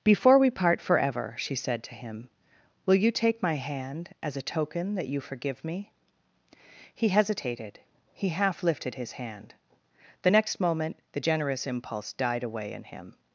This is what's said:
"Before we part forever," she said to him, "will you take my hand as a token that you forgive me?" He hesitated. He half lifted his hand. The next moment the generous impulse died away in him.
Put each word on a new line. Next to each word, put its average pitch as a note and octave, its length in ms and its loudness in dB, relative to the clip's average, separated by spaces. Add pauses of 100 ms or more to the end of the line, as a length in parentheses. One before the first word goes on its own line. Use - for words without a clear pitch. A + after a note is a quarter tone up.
"Before B3+ 360 8
we C4+ 100 6
part F3+ 320 2
forever," B2 560 0
she - 160 -6
said A#2+ 300 -4
to - 120 -14
him, A2+ 340 -10 (580)
"will F#3+ 80 6
you G3+ 160 4
take A3+ 320 0
my E3 120 0
hand C#3 540 -6 (140)
as C#3+ 120 -4
a F3 60 -4
token F3 540 -2
that F3+ 120 -4
you C#3 140 -2
forgive C3+ 420 -6
me?" F3 280 -6 (1000)
He A3+ 160 2
hesitated. D#3 720 0 (340)
He F#3+ 160 -2
half F3+ 340 -2
lifted D#3 320 -2
his A#2+ 180 -8
hand. A2 400 -12 (720)
The F#3 80 6
next G#3+ 320 2
moment D#3+ 360 0 (160)
the D3 80 -4
generous D3 480 -2
impulse B2 460 -6
died B2 320 -2
away G#2+ 300 -6
in G#2 100 -12
him. - 320 -16 (180)